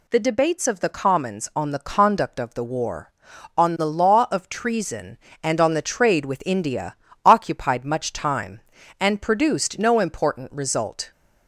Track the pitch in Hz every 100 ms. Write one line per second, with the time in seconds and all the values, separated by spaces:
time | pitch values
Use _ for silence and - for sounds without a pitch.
0 | _ 233 233 220 302 339 - 202 165 -
1 | 196 180 123 104 - - 147 143 - -
2 | 208 196 131 - 120 - 120 127 113 80
3 | - _ - - - - 170 165 156 156
4 | 185 214 240 190 _ - 240 226 196 110
5 | 92 113 _ - 160 160 165 160 - -
6 | 233 165 139 135 180 190 156 117 87 -
7 | _ - - 220 - 156 - 123 131 156
8 | - - 151 131 98 104 _ _ - _
9 | 196 208 - 220 311 165 - - 226 233
10 | 170 - 151 - 131 147 135 139 107 -
11 | - _ _ _